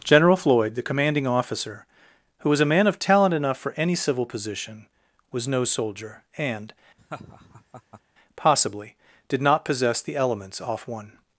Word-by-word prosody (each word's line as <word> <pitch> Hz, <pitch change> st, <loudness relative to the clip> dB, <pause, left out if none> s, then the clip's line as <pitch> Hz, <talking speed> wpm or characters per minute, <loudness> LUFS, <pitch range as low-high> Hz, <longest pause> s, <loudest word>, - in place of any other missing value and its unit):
General 165 Hz, +5 st, +7 dB
Floyd, 120 Hz, -11 st, +2 dB
the 125 Hz, -, -4 dB
commanding 145 Hz, +1 st, 0 dB
officer, 125 Hz, 0 st, -3 dB, 0.5 s
who -, -, -2 dB
was 150 Hz, 0 st, +3 dB
a 150 Hz, -, +5 dB
man 175 Hz, +8 st, +4 dB
of 195 Hz, -, +2 dB
talent 195 Hz, -2 st, +4 dB
enough 140 Hz, -4 st, -1 dB
for 140 Hz, +1 st, -8 dB
any 165 Hz, +3 st, 0 dB
civil 140 Hz, -7 st, -1 dB
position, 110 Hz, -1 st, -9 dB, 0.5 s
was 125 Hz, 0 st, -5 dB
no 130 Hz, -2 st, 0 dB
soldier 110 Hz, -1 st, -4 dB
and, 110 Hz, -8 st, -6 dB, 1.6 s
possibly, 105 Hz, +1 st, +1 dB, 0.3 s
did 135 Hz, -1 st, -2 dB
not 145 Hz, +2 st, +3 dB
possess 125 Hz, -5 st, 0 dB
the -, -, -9 dB
elements 110 Hz, -8 st, -3 dB
off 115 Hz, -1 st, -7 dB
one. 110 Hz, -2 st, -11 dB
130 Hz, 150 wpm, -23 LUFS, 110-150 Hz, 1.6 s, General